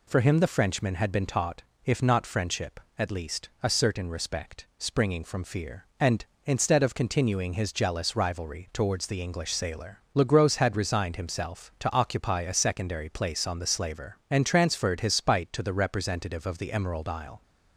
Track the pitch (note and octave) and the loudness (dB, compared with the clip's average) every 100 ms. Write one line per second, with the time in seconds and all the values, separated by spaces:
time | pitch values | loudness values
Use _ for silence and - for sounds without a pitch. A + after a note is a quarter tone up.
0 | _ C#3 A#2+ D#3+ F3 - G2+ - G2 F2+ | _ 4 6 6 4 2 0 0 -4 -2
1 | G#2+ G2 F#2+ G#2 F2 - _ _ - B2 | 0 0 0 -2 -2 -6 _ _ -2 2
2 | B2 A#2+ - A2 F2 - E2 - - - | 4 2 2 -4 -2 -4 -8 -12 -18 -6
3 | A2 F#2+ D#2+ - - _ A#2+ - A2+ G2+ | -4 -2 -4 -8 -10 _ -2 2 2 0
4 | F2+ E2 - D#2+ - - - _ - - | -6 -6 -4 -6 -8 -18 -20 _ -4 0
5 | G#2 E2+ - F#2 F2+ F#2+ D#2 - _ _ | 0 0 -6 -8 -6 -6 -8 -12 _ _
6 | C#3 A2+ - _ - C3 - D3+ C3+ - | 2 2 -2 _ -4 -2 4 4 4 0
7 | B2 - A#2+ G2 F2+ F2+ G#2 - G2 E2+ | 0 2 2 0 -2 -2 -2 0 0 0
8 | - A2+ F2+ F2+ D#2+ D2 F2 - G2+ F#2+ | -2 0 0 -2 -8 -10 -8 0 0 0
9 | - F#2+ F2+ F2+ D#2+ - F2 D#2 F2 G2 | -4 -6 -4 -6 -4 -4 -4 -6 -12 -16
10 | _ C3+ C3 D3+ D3+ - B2+ G#2+ G2 A2 | _ 2 6 6 6 4 2 2 0 0
11 | F2+ F2 F2 - E2 F2+ - _ A#2 C3 | 0 -4 -6 -6 -6 -8 -18 _ 0 2
12 | A#2+ - - F2+ F2 - A2 - F#2 E2 | 0 -2 0 -2 0 0 0 0 -4 -6
13 | D2+ - F#2 D#2 - E2+ E2+ - E2+ D#2 | -8 -4 -4 -2 -4 -4 -4 -2 -2 -6
14 | D#2 - _ C#3 C3+ F3 E3+ - G2+ F2 | -12 -18 _ 2 4 4 4 2 0 2
15 | G#2+ - - G2+ E2+ - G2+ F#2 F#2+ G2+ | 0 2 2 2 0 -6 -2 0 0 0
16 | F#2 F2 F2 E2+ F#2+ E2+ G2 G#2+ F#2+ E2 | -2 -4 -4 -6 -6 -6 -4 -2 -2 -2
17 | D#2+ E2 D2 - _ _ _ | -4 -6 -8 -16 _ _ _